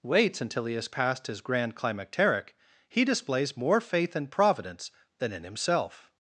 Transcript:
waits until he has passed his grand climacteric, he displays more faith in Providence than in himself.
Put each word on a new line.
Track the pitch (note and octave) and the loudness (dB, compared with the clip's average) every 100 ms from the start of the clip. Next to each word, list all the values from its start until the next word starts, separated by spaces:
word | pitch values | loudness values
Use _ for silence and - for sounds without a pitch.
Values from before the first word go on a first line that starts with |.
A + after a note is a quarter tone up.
waits | B2+ F3+ A3+ - | 2 4 4 0
until | A#2 C3+ | -4 -2
he | A#2 | -2
has | A#2 - | -4 -6
passed | - B2+ C3 - | 0 0 0 -6
his | G2+ | -10
grand | - B2+ A#2+ | -2 0 0
climacteric, | - A#2 G2+ G2 - G3 G#2 - _ _ _ _ | -2 -4 -4 -6 2 2 2 -4 _ _ _ _
he | A3+ | 0
displays | B3+ B3 - C3 C#3 | 2 0 0 0 -2
more | A#2+ B2+ A3 | -2 2 2
faith | A3+ F3 E3+ | 2 -2 0
in | D#3+ | -4
Providence | C#3+ - G3+ E3 F#2 F2 - _ _ _ | -4 4 4 4 -4 -12 -16 _ _ _
than | A#2+ | -6
in | F#2 | -4
himself. | E2+ G#2 - E3+ F2 - - _ | -10 -6 0 0 0 -10 -20 _